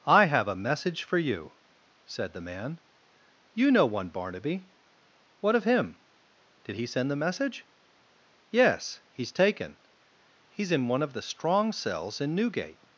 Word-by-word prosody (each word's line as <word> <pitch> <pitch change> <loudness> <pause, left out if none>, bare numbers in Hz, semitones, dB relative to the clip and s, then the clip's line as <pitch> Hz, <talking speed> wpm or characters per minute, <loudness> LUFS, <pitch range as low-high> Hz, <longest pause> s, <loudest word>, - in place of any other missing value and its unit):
'I 210 - +10
have 145 - +2
a 100 - -2
message 150 - -2
for 180 - 0
you,' 125 - -2 0.5
said - - -6
the 90 - -10
man. 100 - -8 0.7
'You 265 +5 +4
know 250 - +8
one 105 -5 -3
Barnaby.' 95 - -6 0.7
'What 215 +2 +3
of 235 - +3
him? 240 +3 +2 0.6
Did 105 - -8
he 115 +4 -4
send 125 +3 -1
the 140 - -1
message?' 210 - -2 0.8
'Yes. 250 +3 +3
He's 120 -2 -7
taken. 195 +3 +2 0.7
He's 205 -3 -5
in 135 -7 +2
one 130 +4 +1
of 145 -3 -3
the - - -6
strong 205 +7 +1
cells 155 - -5
in 145 +3 -1
Newgate. 225 +4 -2
155 Hz, 155 wpm, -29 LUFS, -, 0.8 s, I